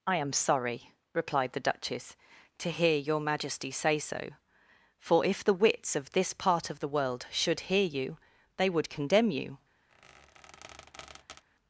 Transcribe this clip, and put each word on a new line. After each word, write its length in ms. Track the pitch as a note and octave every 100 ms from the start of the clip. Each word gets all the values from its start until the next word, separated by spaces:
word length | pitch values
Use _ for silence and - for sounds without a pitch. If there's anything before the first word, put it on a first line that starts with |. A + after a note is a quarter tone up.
| -
I 80 |
am 180 | F3+ C#3+
sorry, 600 | C3+ - C#3 A#2+ B2 - _ _
replied 400 | E3 - C#3+ B2+
the 60 | C#3
Duchess, 560 | C3+ - - B2 - - _ - - -
to 140 | F3
hear 260 | D#3+ E3+ D3+
your 220 | C#3 D#3
Majesty 500 | D3+ D3+ C#3+ - C3+
say 300 | - D#3 D3+
so; 320 | - - - - _ _ _ _ _ _
for 260 | - E3
if 200 | F3+ F#3+
the 100 | -
Wits 420 | F3+ G#3+ - -
of 140 | D#3 C3+
this 240 | F#3 F3+
part 380 | - G3 E3+ -
of 80 | D3
the 100 | D3
World 380 | D3 C3 B2 -
should 400 | - - D#3 -
hear 160 | F#3+
you, 320 | F#3+ C#3+ C3 D#3+ _ _ _ -
they 100 | F#3+
would 220 | E3 -
condemn 400 | - C#3+ G3+ A#3
you. 300 | C3 - - _ _ _ _ - - - - D#2+ - - - - - - - - - _ _